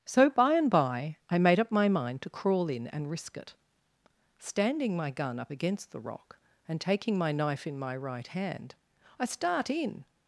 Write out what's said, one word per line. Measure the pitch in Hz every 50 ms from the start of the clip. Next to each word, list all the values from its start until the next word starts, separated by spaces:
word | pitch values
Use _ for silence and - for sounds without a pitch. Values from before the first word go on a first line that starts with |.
| _
So | - - 247 262 294
by | 269 - 247 277 311
and | 339 320 254
by | 196 160 139 127 123 123 139 156 151 _ _ -
I | 175
made | 175 180 180 175 185
up | 226 -
my | 220 208 208
mind | 202 196 165 123 120 127 135 -
to | -
crawl | - - - 196 190 185 175 160
in | 131 117 117
and | - - 151 147 143
risk | 165 170 - - -
it. | - - - - _ _ _ _ _ _ _ _ _ _ _ _ _ _ _ _ _
Standing | - - - 208 202 233 285 320 277 220 180
my | 170 156 143
gun | 131 - 147 131 120 123
up | 120 _
against | 147 131 165 175 202 196 - _
the | - 131
rock, | 110 120 110 - _ _ - _ _ _ _ _ _
and | - 165 156
taking | - 185 196 196 - 233 208 185
my | 170 156
knife | 147 147 151 147 143 - -
in | 160 143 135
my | 135 131 127
right | 131 135 135 127 120 120
hand, | - - 180 202 180 - - - 131 - _ _ _ _ _ _ - - -
I | 262
start | 233 - - 339 349 349 311 247 -
in! | 277 339 311 208 - - - _ _ _ _